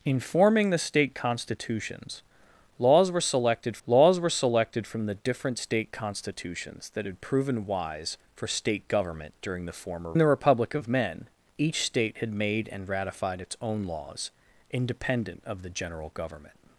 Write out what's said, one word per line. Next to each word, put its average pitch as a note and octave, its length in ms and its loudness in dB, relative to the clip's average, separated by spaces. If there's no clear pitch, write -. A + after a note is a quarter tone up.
"In C3+ 160 2
forming G3+ 520 4
the E3+ 80 2
State D3 340 2
Constitutions, - 1080 -4
laws D#3+ 320 8
were F3 100 0
selected A#2+ 640 0
laws D#3 320 8
were E3+ 100 0
selected A#2 580 2
from A2 200 -4
the G#2 80 -4
different B2 440 -4
State A2 320 -2
Constitutions - 1040 -10
that G#2 100 -4
had F#2+ 140 -8
proven C3+ 460 -2
wise E2 520 -4
for - 140 -8
State - 400 -4
Government E2+ 540 -2
during F2+ 240 -6
the E2+ 100 -10
former E2+ 420 -10
The D#3+ 100 4
Republic C3 480 4
of A#2 140 -4
men, A2 380 -2
each D#3 280 0
State A2 320 0
had A2+ 160 -4
made G#2 340 0
and G2 220 -10
ratified F#2+ 500 -4
its - 220 -10
own G#2+ 260 -4
laws, D#2 440 -8
independent B2 760 -4
of G2 160 -8
the F#2 80 -10
General E2 400 -8
Government. D#2+ 480 -12